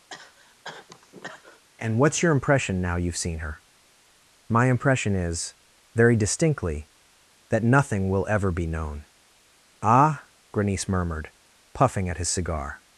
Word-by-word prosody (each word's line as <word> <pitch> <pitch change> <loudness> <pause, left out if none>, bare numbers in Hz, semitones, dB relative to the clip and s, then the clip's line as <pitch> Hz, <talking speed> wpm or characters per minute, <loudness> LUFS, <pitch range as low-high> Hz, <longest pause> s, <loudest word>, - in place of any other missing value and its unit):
"And 110 0 -2
what's 150 +5 +3
your 170 -2 +4
impression, 130 -9 +1
now 90 -1 -3
you've 85 -1 -4
seen 85 -2 -4
her?" 80 0 -11 0.9
"My 115 +2 +4
impression 125 -5 +2
is, 85 -2 -4 0.4
very 115 +1 +6
distinctly, 100 - -1 0.6
that 115 0 0
nothing 115 -7 +3
will 95 -1 0
ever 100 -3 0
be 85 -1 -4
known." 75 -2 -8 0.8
"Ah?" 140 +7 +5 0.3
Granice 100 -2 -2
murmured, 85 -5 -4 0.4
puffing 95 -3 +1
at 90 -1 -6
his 85 -1 -3
cigar. 80 -6 -4
95 Hz, 120 wpm, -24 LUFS, 85-120 Hz, 0.9 s, very